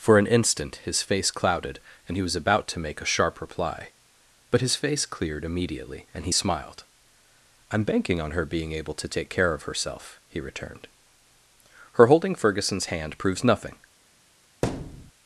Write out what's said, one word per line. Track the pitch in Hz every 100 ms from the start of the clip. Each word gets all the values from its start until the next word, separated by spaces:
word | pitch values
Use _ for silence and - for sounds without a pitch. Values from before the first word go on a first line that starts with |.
For | - 104
an |
instant | 101 117 - - 71 -
his | - -
face | - 98 -
clouded | - 95 85 76 71 - - -
and | 90
he |
was | 90
about | 87 78 104 -
to | -
make | 78 76
a | -
sharp | - 85 -
reply. | 80 - 82 - - _ _ _ _ _ _
But | -
his | 127
face | - 143 147
cleared | - - 82 76
immediately | 80 87 87 69 62 - -
and | 90
he | 80
smiled. | 85 95 80 - - - _ _ _ _ _ _ _ _
"I'm | 107
banking | 104 240 233 87
on | 78
her | 85
being | 73 82 80
able | 78 -
to | 76 -
take | - 78
care | - 90
of | 76
herself," | - - - - - - _
he | 85
returned. | 67 - - - - _ _ _ _ _ _ _ _ - -
"Her | - 117
holding | 165 190 185
Ferguson's | 110 101 - 98
hand | - 85 78 -
proves | 98 92
nothing. | 123 101 71 - - _ _ _ _ _ _ _ - - - - - _